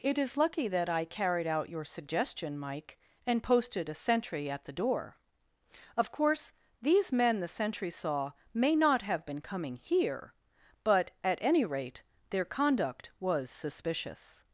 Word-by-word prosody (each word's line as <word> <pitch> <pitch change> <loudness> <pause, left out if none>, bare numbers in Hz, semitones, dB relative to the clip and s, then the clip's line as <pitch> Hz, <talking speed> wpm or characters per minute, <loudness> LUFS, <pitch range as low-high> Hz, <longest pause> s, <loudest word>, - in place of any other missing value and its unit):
"It 280 +2 +1
is 275 -2 0
lucky 310 -3 +2
that 180 -3 0
I 165 -1 +1
carried 175 -1 0
out 155 -1 -1
your 160 -2 -6
suggestion, 160 -1 -3
Mike, 145 +2 -8 0.3
and 235 -2 +2
posted 245 -8 +2
a 155 - -5
sentry 170 -6 0
at 140 0 -6
the 140 - -10
door. 250 - -2 0.8
Of 235 - +3
course, 300 0 +1 0.3
these 360 - +5
men 240 -5 +4
the 170 - -4
sentry 210 -3 -2
saw 145 -4 -3 0.2
may 275 +7 +4
not 295 -5 +6
have 185 -5 -2
been 145 0 -7
coming 160 -9 -6
here, 355 - 0 0.5
but 195 -4 +5
at 185 -1 +2
any 280 +2 +5
rate 135 -5 -5 0.3
their 185 -2 0
conduct 265 - 0
was 155 -9 0
suspicious." 155 +3 -6
185 Hz, 155 wpm, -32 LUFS, 155-250 Hz, 0.8 s, not